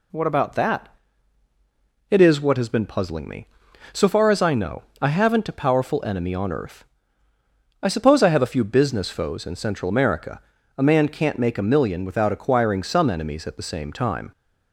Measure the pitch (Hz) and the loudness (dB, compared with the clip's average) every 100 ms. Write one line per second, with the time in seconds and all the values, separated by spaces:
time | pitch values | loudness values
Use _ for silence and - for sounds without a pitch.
0 | _ 156 160 143 117 - 180 202 - _ | _ -4 0 0 0 0 -2 -2 -8 _
1 | _ _ _ _ _ _ _ _ _ _ | _ _ _ _ _ _ _ _ _ _
2 | _ 202 170 147 143 127 117 120 101 - | _ 6 6 6 0 0 0 -2 -2 -4
3 | 90 78 58 50 - _ _ - - - | -4 -6 -10 -14 -16 _ _ -20 -14 0
4 | 196 214 214 202 180 131 85 - _ _ | 2 4 2 2 2 0 -4 -8 _ _
5 | 143 160 220 226 - - 139 127 131 147 | -2 2 2 0 -2 -4 0 0 0 -4
6 | - 95 87 90 98 65 50 - _ _ | -2 -4 -4 -4 -4 -6 -8 -16 _ _
7 | _ _ _ _ _ _ _ _ 190 220 | _ _ _ _ _ _ _ _ -4 2
8 | 262 285 196 156 127 131 104 127 143 113 | 4 6 4 4 2 0 2 2 2 -2
9 | 87 - 78 85 - 87 113 98 92 110 | -6 -6 -6 -6 -10 -8 -6 -4 -2 0
10 | 131 78 - - _ _ _ - 139 156 | 0 -2 -8 -16 _ _ _ -2 2 4
11 | 147 - 151 - 120 - 101 147 117 87 | 2 0 -4 0 -2 -2 0 2 2 -2
12 | 92 110 107 98 - 123 113 95 92 175 | -4 -2 -2 -2 0 2 2 -2 -2 0
13 | 151 85 78 82 87 - - 85 73 - | 0 -2 -6 -8 -10 -12 -10 -8 -10 -6
14 | 120 65 53 _ _ _ _ | -4 -4 -10 _ _ _ _